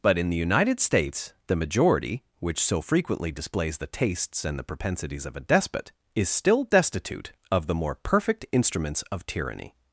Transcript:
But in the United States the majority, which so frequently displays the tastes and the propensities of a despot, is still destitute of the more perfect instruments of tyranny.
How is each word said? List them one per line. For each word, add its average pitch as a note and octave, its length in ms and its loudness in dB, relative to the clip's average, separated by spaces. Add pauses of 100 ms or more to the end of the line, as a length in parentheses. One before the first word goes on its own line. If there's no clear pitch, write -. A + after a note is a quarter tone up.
But F#2+ 160 4
in F2 120 0
the E2+ 80 2
United C3+ 420 2
States - 540 -2 (140)
the F#2+ 80 2
majority, E2 680 2 (160)
which E2+ 200 -4
so F2 220 0
frequently G2+ 520 0
displays D#2+ 480 -4
the D#2 80 -6
tastes - 580 -4
and D2 120 -2
the C2 60 -6
propensities D2 640 -6
of C#2 100 -10
a C#2+ 60 -10
despot, - 500 0 (240)
is G2+ 140 2
still A#3+ 360 2
destitute - 680 0 (180)
of E2+ 160 2
the E2+ 80 0
more D#2 200 -2
perfect - 580 0
instruments - 580 0
of F#2 160 -6
tyranny. A1+ 480 -6 (180)